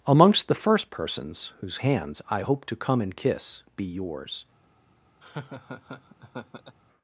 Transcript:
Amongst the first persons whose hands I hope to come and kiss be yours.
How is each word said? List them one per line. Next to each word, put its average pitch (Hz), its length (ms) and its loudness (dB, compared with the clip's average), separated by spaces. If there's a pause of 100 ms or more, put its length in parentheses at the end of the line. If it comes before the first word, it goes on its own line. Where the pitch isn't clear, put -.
Amongst 165 400 8
the 143 80 4
first - 340 0
persons - 680 -8
whose 92 180 -6
hands 90 540 -2
I 101 120 -2
hope 139 260 0
to 110 80 -6
come 127 260 0
and 98 120 -4
kiss - 500 -2 (120)
be 101 80 -4
yours. 87 600 -8 (2500)